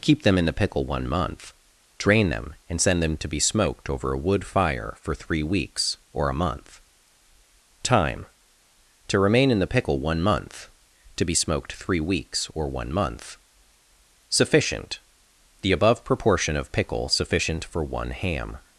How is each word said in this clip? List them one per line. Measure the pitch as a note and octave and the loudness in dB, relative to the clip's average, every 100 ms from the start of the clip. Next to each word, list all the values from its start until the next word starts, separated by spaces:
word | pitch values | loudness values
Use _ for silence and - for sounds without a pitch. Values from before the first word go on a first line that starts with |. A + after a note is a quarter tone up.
Keep | - D3 | 4 4
them | G#2+ F#2 | 6 4
in | |
the | E2 | 2
pickle | - G2+ - | 0 -2 -2
one | C2+ C2+ B1+ | -2 -4 -2
month, | E2 - - - - _ _ _ _ | -2 -2 -6 -18 -20 _ _ _ _
drain | G2+ A2 F#2+ | 4 4 4
them, | A1+ A#1 - _ | 0 -6 -16 _
and | E2+ | 0
send | G2+ F2 | 2 4
them | E2 D#2 | 2 -2
to | D2+ | -4
be | D2 | -2
smoked | - A2 E2+ B1+ - | 0 2 0 -2 -6
over | C#2 C2+ | -4 -2
a | C2+ | -2
wood | E2 G2 | 0 0
fire | - G2 F2 B1 - - | 0 0 0 -2 -8 -10
for | - | -6
three | D2 - E2 | -6 -2 -2
weeks | D2+ F#2+ C2 - - - _ | 0 0 -2 -4 -6 -6 _
or | - C#2+ | -2 -2
a | |
month. | C2+ E2+ - - - _ _ _ _ _ _ _ _ _ _ | 0 -2 -2 -12 -20 _ _ _ _ _ _ _ _ _ _
Time. | - A#2+ D2 G#1+ - _ _ _ _ _ _ _ - | 2 2 2 -4 -12 _ _ _ _ _ _ _ -2
To | G2 | 2
remain | G2 A#2 C3+ | 4 4 4
in | A2 | 4
the | F2+ | 2
pickle | B2+ - C#2+ | 0 0 -2
one | D2+ E2 | 0 0
month. | F#2 D2 G1+ - - _ _ _ - - | 2 0 -2 -18 -20 _ _ _ -16 -4
To | |
be | F2 | -2
smoked | D#2+ - D2 - | 0 0 -4 -6
three | - - F2+ | -12 -4 -2
weeks | D#2 F2+ - - - | 0 -4 -4 -8 -6
or | D#2+ D2 | -6 -6
one | C2 A#1+ | -6 -4
month. | E2+ D2+ A1+ - - _ _ _ _ _ _ _ _ _ | -2 -2 -6 -16 -20 _ _ _ _ _ _ _ _ _
Sufficient. | - E3 D#3+ - G#1+ - - _ _ _ _ _ _ | 0 4 4 2 -6 -10 -14 _ _ _ _ _ _
The | F#2+ | 0
above | E2+ G#2 A#2+ | 4 4 2
proportion | - C3 A2+ F2+ - D2+ | 0 0 2 2 0 -2
of | C2+ | -2
pickle | - - B1 A#1+ | -4 -4 -4 -2
sufficient | - F2+ E2+ - D#2+ | -2 0 0 0 -4
for | - E2+ | -4 -4
one | C#2+ B1 A#1+ | -4 -4 -6
ham. | B1+ F#2 D2 A1 A1 _ | -4 -4 -4 -6 -12 _